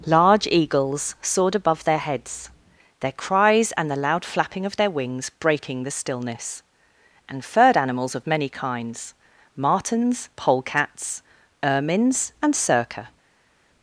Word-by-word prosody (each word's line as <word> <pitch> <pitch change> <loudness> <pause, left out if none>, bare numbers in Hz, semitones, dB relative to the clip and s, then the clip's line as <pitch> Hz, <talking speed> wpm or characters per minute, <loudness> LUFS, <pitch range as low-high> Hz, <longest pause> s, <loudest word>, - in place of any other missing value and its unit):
Large 185 +6 +6
eagles 145 -3 +1
soared 190 0 +1
above 165 -6 0
their 160 -1 +2
heads, 135 -6 -7 0.5
their 130 - -2
cries 210 - +3
and 160 -3 -2
the - - -2
loud 145 +5 -1
flapping 190 +3 -3
of 200 - -5
their 210 -1 +2
wings 130 -5 -5
breaking 145 -5 -2
the 140 - -7
stillness, 125 -6 -6 0.7
and 135 -1 -10
furred 250 +2 +6
animals 130 -1 -1
of 125 - -8
many 155 -3 -1
kinds, 120 -3 -7 0.4
martens, 235 - 0
polecats, 145 +3 -1 0.4
ermines, 165 - +1
and 300 -1 +2
circa. 120 - 0
150 Hz, 125 wpm, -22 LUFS, 135-190 Hz, 0.7 s, Large